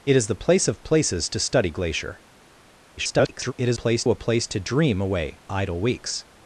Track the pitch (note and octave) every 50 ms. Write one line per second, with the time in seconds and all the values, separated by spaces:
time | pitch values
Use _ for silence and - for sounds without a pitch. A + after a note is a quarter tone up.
0 | _ C#3+ C3+ C3 A2 - G2+ - - - F3+ F#3+ - - A2+ - - - D#3 D#3+
1 | C#3+ - G2+ F2 - - - G#2+ - - - C3+ - E2+ D#2 - F2+ E2 D2 -
2 | - - - - - - - - - - - - - - - - - - - -
3 | - - - D3 E3 - - - - B2 - - B2+ A#2+ A#2+ A2+ - A#2 A#2 A2+
4 | - B2 G#2+ - - - A#2 A#2 - - - A2 F2+ - A#2+ D3 E3 D3 G#2 F#2
5 | G2 F#2+ G2 F2+ D#2 C2+ - - - - G2 G2 G2 F#2 E2+ E2+ G2 B2 C3+ C3+
6 | - - - - - - - - -